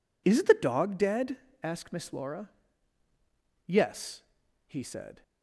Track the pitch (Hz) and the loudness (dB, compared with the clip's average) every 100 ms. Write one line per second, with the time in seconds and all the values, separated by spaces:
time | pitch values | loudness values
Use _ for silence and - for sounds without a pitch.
0 | _ _ 180 240 403 440 139 123 196 185 | _ _ 4 4 6 4 4 0 0 0
1 | 202 220 262 262 _ _ 160 170 - 175 | 0 0 -4 -8 _ _ -8 -8 -8 -10
2 | - 139 135 165 208 _ _ _ _ _ | -8 -8 -8 -10 -14 _ _ _ _ _
3 | _ _ _ _ _ _ - 196 123 - | _ _ _ _ _ _ 0 2 2 -2
4 | - - _ _ _ _ _ 143 120 110 | -14 -16 _ _ _ _ _ -10 -8 -12
5 | 101 - _ _ | -12 -18 _ _